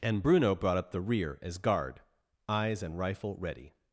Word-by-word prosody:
And 110 -3 +1
Bruno 155 - +6
brought 90 0 +1
up 90 0 -3
the 90 - -3
rear 90 - -1
as 90 0 -8
guard, 90 - 0 0.5
eyes 105 0 0
and 85 -1 -7
rifle 95 +2 -4
ready. - - -9
95 Hz, 185 wpm, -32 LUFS, 90-110 Hz, 0.5 s, Bruno